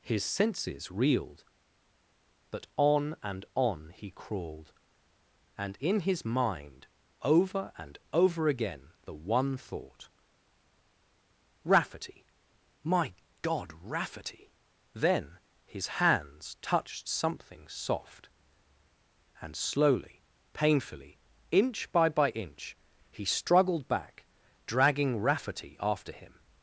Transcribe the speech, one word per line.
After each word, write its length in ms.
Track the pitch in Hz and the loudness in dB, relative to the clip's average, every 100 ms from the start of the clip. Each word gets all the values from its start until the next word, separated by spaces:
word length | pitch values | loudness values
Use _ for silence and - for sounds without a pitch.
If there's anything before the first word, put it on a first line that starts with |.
His 240 | - 110 | 0 -2
senses 640 | - - 226 - - 69 - | -2 0 0 0 -8 -8 -8
reeled, 540 | 92 139 117 73 73 _ _ _ _ _ _ _ _ _ _ _ | 0 2 2 0 -14 _ _ _ _ _ _ _ _ _ _ _
but 180 | - - | -12 -8
on 400 | - 147 147 147 - | 0 4 4 0 -6
and 240 | 104 92 - | -6 -6 -6
on 360 | - 123 82 78 | 0 0 0 -10
he 180 | - 101 | -12 -12
crawled, 640 | - - 101 82 78 78 _ _ _ _ _ _ _ _ - | -12 -6 -6 -6 -10 -16 _ _ _ _ _ _ _ _ -8
and 200 | 101 - | -8 -4
in 220 | 151 208 | -2 0
his 240 | 170 185 | 0 -2
mind 640 | 113 123 120 80 73 65 - _ _ _ | -2 0 0 -2 -10 -18 -20 _ _ _
over 500 | 131 160 190 196 202 - | 4 4 4 -2 -6 -10
and 220 | 76 71 _ | -14 -14 _
over 360 | 160 185 165 156 | 2 2 2 0
again 420 | 127 104 71 69 _ | 0 -4 -4 -16 _
the 100 | - | -14
one 440 | 78 82 117 135 127 | -10 0 0 2 -4
thought:" 520 | - 85 64 - - _ _ _ _ _ _ _ _ _ _ _ _ _ _ _ | -8 -10 -10 -18 -20 _ _ _ _ _ _ _ _ _ _ _ _ _ _ _
Rafferty! 600 | 156 185 - - - - _ _ _ _ _ _ | 4 4 4 -10 -14 -16 _ _ _ _ _ _
My 300 | 156 180 135 - _ _ | 0 0 0 -8 _ _
God, 300 | 160 156 80 80 | -4 -4 -6 -14
Rafferty!" 720 | 92 156 180 107 - - - _ _ _ _ | -8 -6 -6 -8 -12 -14 -20 _ _ _ _
Then 460 | 110 156 160 73 87 _ _ _ | 0 2 2 -2 -16 _ _ _
his 340 | 98 - - | -8 -6 2
hands 560 | 175 117 71 76 - - | 4 4 0 -16 -16 -12
touched 440 | - 175 - - - | 0 0 0 -12 -6
something 600 | - 160 - - 78 78 | -2 -2 -4 -14 -20 -14
soft, 600 | - - 104 - - - _ _ _ _ _ _ _ _ _ _ - | -10 -2 -2 -4 -20 -20 _ _ _ _ _ _ _ _ _ _ -14
and 160 | 80 | -12
slowly, 680 | 76 - 139 147 117 - - _ _ _ | -6 -4 2 4 4 -2 -20 _ _ _
painfully, 680 | - 151 147 - 71 69 - _ _ _ | 0 2 2 0 -14 -16 -20 _ _ _
inch 400 | 180 254 226 - | 2 2 -2 0
by 180 | 175 165 | 4 4
by 220 | 156 139 | 4 2
inch, 480 | 117 87 71 - - _ _ _ | 0 -8 -10 -16 -16 _ _ _
he 140 | - | -6
struggled 640 | 98 - - 180 185 170 135 | -4 -4 6 6 6 0 0
back 380 | 104 71 - _ _ _ _ | -2 -2 -20 _ _ _ _
dragging 540 | - 120 139 139 139 117 | -2 4 4 4 0 2
Rafferty 580 | 113 151 - - 71 76 | 2 0 -4 -8 -12 -2
after 320 | 104 101 - | -2 -2 -6
him. 280 | - - - _ _ | -14 -18 -20 _ _